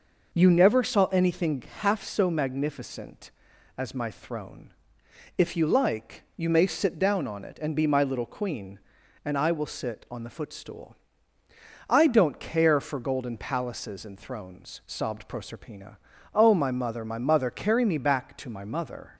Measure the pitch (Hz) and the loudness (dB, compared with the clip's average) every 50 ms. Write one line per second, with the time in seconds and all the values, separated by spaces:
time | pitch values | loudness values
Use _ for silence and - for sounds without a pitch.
0 | _ _ _ _ _ _ _ 170 175 185 170 170 180 208 220 254 240 - - 214 | _ _ _ _ _ _ _ 6 6 6 8 8 8 6 6 4 0 2 2 2
1 | 190 - 190 185 185 180 170 - 180 156 151 127 - - - - - 202 220 208 | 2 4 4 2 2 2 0 0 -2 -2 -2 -2 -6 -12 -14 -2 0 0 0 0
2 | - - - - 190 180 165 156 139 131 127 135 143 151 - - 117 - - - | -6 -6 0 0 0 2 2 0 -2 -2 -2 -2 -4 -4 -4 -8 -14 -12 -12 -12
3 | 110 113 - _ - - _ _ _ _ _ _ _ _ _ - 131 - - 131 | -12 -14 -16 _ -20 -20 _ _ _ _ _ _ _ _ _ -8 -8 -6 -4 -6
4 | 120 113 107 - - - 123 110 98 101 107 110 110 113 _ _ _ _ _ _ | -6 -6 -6 -10 -10 -8 -8 -8 -8 -10 -14 -18 -20 -20 _ _ _ _ _ _
5 | _ _ _ - - - _ - - - - 175 160 151 196 262 269 165 117 110 | _ _ _ -20 -20 -8 _ 0 0 0 2 0 2 4 4 2 2 2 0 -2
6 | - - - - _ _ _ - 165 165 165 165 180 190 - - - 175 - 156 | -8 -14 -20 -20 _ _ _ -4 -2 2 4 4 4 2 0 -2 -2 -2 0 0
7 | 185 202 208 185 143 117 104 101 101 107 - - 156 156 151 147 156 151 143 143 | 0 0 0 0 -2 -4 -6 -8 -10 -14 -10 -6 -4 -2 0 0 2 2 4 2
8 | 143 131 131 120 120 - - - 214 196 151 110 98 95 98 - _ _ _ _ | 2 2 0 -2 -4 -6 -4 -6 -4 -4 -4 -6 -8 -12 -14 -16 _ _ _ _
9 | _ _ _ _ _ 147 143 139 147 165 170 151 151 143 - - - 123 110 - | _ _ _ _ _ -4 -2 0 0 0 0 0 -4 -6 -6 -6 -6 -6 -6 -6
10 | - _ 123 120 117 117 - - 151 - - - - - 104 95 71 - - _ | -12 _ -10 -10 -10 -10 -8 -8 -8 -8 -8 -14 -12 -12 -12 -12 -14 -16 -20 _
11 | _ _ _ _ _ _ _ _ _ _ _ - - - - - - - 226 277 | _ _ _ _ _ _ _ _ _ _ _ -20 -20 -20 -20 -20 -4 0 4 4
12 | 330 294 220 226 180 - - - - - - 165 165 160 151 143 - - - 131 | 4 6 6 4 4 4 0 -6 -14 -2 2 4 6 6 4 4 2 -4 -8 -6
13 | 117 135 131 131 120 123 120 110 - - 143 127 127 123 120 - - 113 101 92 | -2 -2 -2 -2 -4 -6 -8 -8 -6 -4 -2 -2 -2 -4 -8 -8 -10 -10 -10 -10
14 | - 104 98 95 - - 131 110 95 95 92 90 - - - - _ - - - | -10 -14 -14 -14 -10 -10 -8 -8 -8 -12 -16 -18 -18 -18 -18 -18 _ -14 -6 -4
15 | 143 113 110 110 - - - 113 - - 117 - - - 107 98 95 104 107 - | -4 -4 -4 -6 -10 -8 -8 -8 -8 -8 -14 -14 -14 -16 -14 -14 -14 -16 -18 -20
16 | _ _ - - - - - 208 226 226 208 175 147 131 123 127 127 117 113 120 | _ _ -20 -20 -20 -2 4 6 6 6 6 6 4 2 0 0 -2 -2 -2 -4
17 | 113 110 113 117 120 147 156 147 127 123 - - - 202 220 247 247 214 165 143 | -6 -6 -6 -2 2 2 2 4 2 0 -4 -2 -2 0 2 2 2 2 0 0
18 | 120 143 139 127 - - - - - 131 110 98 101 104 120 165 175 - - 85 | 2 2 0 0 -2 -8 -18 -14 -12 -10 -10 -8 -8 -6 -6 -6 -6 -6 -10 -14
19 | 82 - - | -14 -16 -20